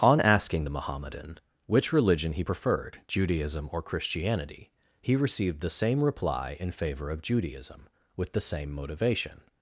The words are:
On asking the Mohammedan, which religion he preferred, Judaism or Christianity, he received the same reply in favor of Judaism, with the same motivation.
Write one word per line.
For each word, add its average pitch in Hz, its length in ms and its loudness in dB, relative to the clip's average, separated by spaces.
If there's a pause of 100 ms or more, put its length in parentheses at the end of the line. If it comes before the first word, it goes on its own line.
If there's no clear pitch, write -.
On 135 180 8
asking 98 500 4
the 71 60 -4
Mohammedan, 71 680 -8 (300)
which 110 260 2
religion 85 400 4
he 87 100 -2
preferred, - 680 -2
Judaism 78 640 0
or 82 120 -4
Christianity, 85 880 -4 (320)
he 123 120 2
received 101 460 0
the 87 80 -2
same 123 340 0
reply 71 560 -2
in 90 120 -4
favor 73 400 -4
of 78 100 -6
Judaism, 90 680 -4 (300)
with - 160 -2
the 104 80 0
same 73 320 -4
motivation. 78 720 -2 (180)